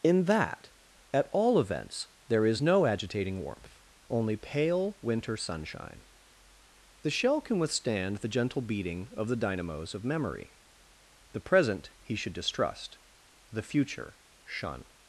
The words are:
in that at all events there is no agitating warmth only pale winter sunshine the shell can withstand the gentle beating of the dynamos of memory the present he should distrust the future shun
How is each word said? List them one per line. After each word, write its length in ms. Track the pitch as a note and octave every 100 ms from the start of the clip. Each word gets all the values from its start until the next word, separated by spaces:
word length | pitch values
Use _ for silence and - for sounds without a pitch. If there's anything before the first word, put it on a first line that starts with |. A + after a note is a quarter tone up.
in 200 | D#3+ F#3
that 460 | F3 G#3+ C#3+ - - - - - -
at 160 | C3+ -
all 280 | F#3+ A#3 G#3+
events 480 | G2 D2+ G1+ - - - -
there 180 | A2+
is 160 | A2 A2+
no 240 | D3+ F#3+
agitating 540 | C#3+ G#2 G2 G#2 F#2+ F#2+
warmth 400 | C#2+ - - - - - -
only 260 | A#2 A2
pale 640 | G#2+ - C#3+ D#3 F3+ G3 G#3+
winter 340 | A2+ A2+ A#2 A2
sunshine 680 | - E2 D#2 - - G1+ - - - - - - - - - -
the 80 | D#3
shell 320 | - B3 D4+
can 180 | - G#3
withstand 580 | D#3 - B2+ G#2 F#2+ G2+
the 100 | A2+
gentle 340 | A#2+ B2 C#3
beating 480 | A#2 G#2 F2+ F2 G2
of 140 | - A2
the 80 | A#2+
dynamos 580 | G#2+ F#2 F2 D#2 E2
of 100 | G2+
memory 540 | A#2 D#3+ A2+ G#1+ G1+ - - - - - - - -
the 80 | A2+
present 520 | - F#3+ C3 F#2+ - -
he 140 | - A2
should 180 | -
distrust 640 | F2 - - G2+ - - - - - - - -
the 100 | A2
future 560 | - F#2+ F2+ - - - _ -
shun 420 | - - F#2 B1 - -